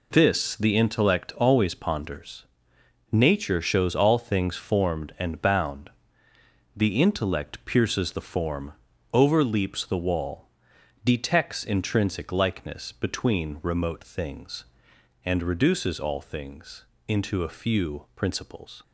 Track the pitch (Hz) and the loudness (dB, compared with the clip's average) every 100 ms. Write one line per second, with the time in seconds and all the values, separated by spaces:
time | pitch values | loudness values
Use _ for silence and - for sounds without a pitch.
0 | _ 156 147 85 - - 107 104 113 - | _ 6 6 4 -6 0 2 4 2 4
1 | 104 90 - - 123 131 92 - - 78 | 2 2 -2 0 4 4 2 -2 -4 -2
2 | 73 71 - - _ _ _ _ _ _ | -4 -12 -14 -20 _ _ _ _ _ _
3 | _ 110 131 202 - 90 - 98 90 87 | _ 4 4 4 0 -2 2 2 2 4
4 | 104 117 - 98 90 - - 101 92 80 | 4 4 0 0 0 -4 -2 0 0 -2
5 | 76 - 90 80 98 98 76 71 76 _ | -8 -6 -6 0 0 2 -2 -8 -16 _
6 | _ _ _ _ _ _ _ - 107 98 | _ _ _ _ _ _ _ -2 0 4
7 | 190 202 101 82 73 - - 123 110 - | 2 2 -2 -2 -4 -14 0 2 2 0
8 | 87 - - 92 80 71 71 - _ _ | -4 -6 -6 -4 -4 -6 -10 -16 _ _
9 | _ 120 143 160 131 107 95 - - 92 | _ 4 4 4 2 0 -2 -6 -4 -4
10 | 87 85 71 - _ _ _ _ _ _ | -2 -2 -4 -10 _ _ _ _ _ _
11 | 117 120 - 170 - - - 98 - 113 | 0 0 2 0 0 -10 -2 -2 0 0
12 | 98 - 76 92 95 - 76 - - - | 0 -2 -4 0 0 -2 -12 -12 -14 -8
13 | 104 - 127 98 78 76 87 87 85 78 | -6 -2 0 0 -2 -6 -4 -2 -2 -6
14 | - - 78 69 - - - _ _ _ | -10 -8 -8 -8 -14 -16 -16 _ _ _
15 | _ _ 90 90 85 87 147 185 - 80 | _ _ -2 -2 0 0 2 0 -4 -4
16 | 76 71 - 78 69 71 - - _ _ | -6 -6 -8 -10 -10 -16 -20 -20 _ _
17 | - 104 - 98 82 - 117 110 85 73 | -4 -4 -2 -2 -4 -4 -2 -2 -2 -6
18 | - - 92 - - - - - _ | -14 -4 -4 -4 -12 -18 -18 -20 _